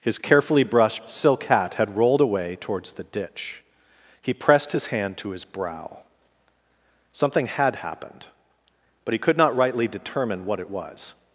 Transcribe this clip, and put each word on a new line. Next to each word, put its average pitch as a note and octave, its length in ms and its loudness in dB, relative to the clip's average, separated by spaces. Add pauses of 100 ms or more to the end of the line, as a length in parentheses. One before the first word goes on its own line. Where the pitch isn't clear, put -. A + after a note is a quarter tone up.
His A2+ 160 -2
carefully D3 460 4
brushed A2 460 2
silk - 360 2
hat G2 300 2
had G2+ 200 -2
rolled B2 260 4
away F#2 380 0
towards F#2 320 -6
the - 120 -12
ditch. - 600 -10 (580)
He - 120 -2
pressed - 380 4
his - 160 -4
hand G2+ 300 -2
to - 120 -8
his F#2 160 -10
brow. E2 540 -10 (1120)
Something C#3+ 340 0
had C3 300 0
happened, - 520 -12 (760)
but A#2 80 -2
he A2 60 -2
could D#3+ 180 2
not D3+ 180 4
rightly B2 320 2
determine G2+ 580 -4
what G2 140 -2
it F2+ 120 -12
was. F2+ 460 -10 (200)